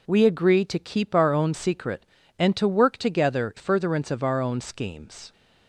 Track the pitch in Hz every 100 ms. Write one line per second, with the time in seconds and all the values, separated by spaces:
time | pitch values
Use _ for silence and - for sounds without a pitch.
0 | - 202 220 165 175 185 190 175 - 208
1 | 208 175 156 147 160 156 - 175 127 95
2 | _ _ _ - 185 190 208 190 262 -
3 | 233 175 143 127 113 - - 196 175 156
4 | 143 127 131 131 127 123 - - 107 78
5 | 78 - - _ _ _